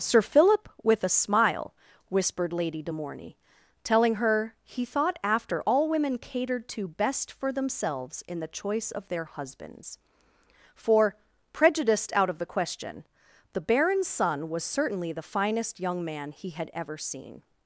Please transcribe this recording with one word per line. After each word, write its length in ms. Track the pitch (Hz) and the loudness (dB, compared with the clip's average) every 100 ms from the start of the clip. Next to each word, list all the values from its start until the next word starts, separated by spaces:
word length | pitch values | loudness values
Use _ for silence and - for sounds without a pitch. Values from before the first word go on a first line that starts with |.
Sir 220 | - 226 | 6 4
Philip, 440 | - 285 370 427 - - | 6 6 6 4 0 -2
with 220 | 220 214 | 2 2
a 60 | 185 | 2
smile, 640 | - - 208 214 95 - _ _ _ _ | 0 2 4 2 0 -8 _ _ _ _
whispered 420 | 190 185 - 175 | 0 0 -2 -2
Lady 300 | 170 165 160 | -2 -4 -4
de 100 | 156 | -6
Morney, 480 | 156 147 135 156 - _ _ _ _ | -6 -8 -10 -14 -18 _ _ _ _
telling 320 | - 226 233 | 2 4 4
her, 400 | 208 226 214 220 _ | 2 2 2 0 _
he 220 | _ - | _ -6
thought 340 | 240 285 320 - | -2 0 0 -2
after 400 | 202 226 - 165 | 0 -2 0 -2
all 260 | - 262 311 | 2 2 2
women 300 | 320 294 247 | 2 0 -2
catered 500 | - 247 247 247 233 | -6 -6 -2 -4 -6
to 180 | - 185 | -6 -6
best 460 | 160 220 269 - | -2 -2 -2 -8
for 180 | - 269 | -6 -4
themselves 720 | 262 269 - 180 139 127 - - | -2 -4 -2 -4 -2 -6 -12 -8
in 120 | 175 | -6
the 80 | 160 | -6
choice 440 | - 202 220 - | -6 -4 -4 -4
of 180 | - 196 | -10 -6
their 160 | 175 | -6
husbands: 720 | 165 - 135 - 78 - - - _ _ _ _ _ _ _ | -6 -8 -10 -10 -16 -14 -18 -18 _ _ _ _ _ _ _
for, 400 | _ - 220 214 - _ _ _ | _ 2 4 4 0 _ _ _
prejudiced 640 | - 320 320 226 214 - | 4 4 6 2 2 2
out 160 | 202 185 | 2 2
of 80 | 160 | 0
the 80 | |
question, 600 | 170 - 170 - 107 80 - _ _ _ _ | -4 -2 -2 -4 -10 -12 -18 _ _ _ _
the 80 | 190 | -6
Baron's 460 | 156 247 339 392 370 | 2 2 4 2 -2
son 440 | - 185 143 160 | 0 0 0 -4
was 120 | 165 | -6
certainly 500 | - - 294 196 170 | -4 -2 -2 -2 -4
the 100 | 160 | -6
finest 560 | - 202 202 226 220 - | -6 -2 0 -2 -4 -4
young 260 | 180 180 | -4 -2
man 260 | 165 151 147 | -4 -6 -8
he 200 | 147 190 | -8 -10
had 180 | 156 160 | -8 -8
ever 240 | 170 151 151 | -6 -8 -8
seen. 420 | - 139 110 120 _ _ | -10 -10 -14 -18 _ _